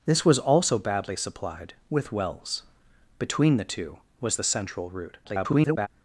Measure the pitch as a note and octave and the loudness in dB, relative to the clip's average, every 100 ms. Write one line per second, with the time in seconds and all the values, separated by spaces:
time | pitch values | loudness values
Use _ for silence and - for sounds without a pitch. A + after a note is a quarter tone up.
0 | - D#3+ F3 B2+ - D3+ - A2+ G#2 G2+ | 2 4 6 4 6 4 4 0 0 -4
1 | G2 F#2 - - F#2 D#2+ F2+ - _ D3+ | -4 -8 -8 -8 -10 -10 -18 -20 _ -4
2 | - G#2 F#2 - - - - _ _ _ | -2 -4 -4 -6 -10 -10 -10 _ _ _
3 | _ _ B2 - D3+ B2+ F#2 - D#2+ - | _ _ -4 2 4 4 0 -8 -10 -12
4 | _ _ A#2 - F#2+ A2 G2 - F2+ F#2 | _ _ -4 -2 -2 -2 -4 -8 -8 -8
5 | E2+ - - G2 F#2+ D3 D3+ D#3 G2+ _ | -10 -14 -6 -4 2 4 4 0 -4 _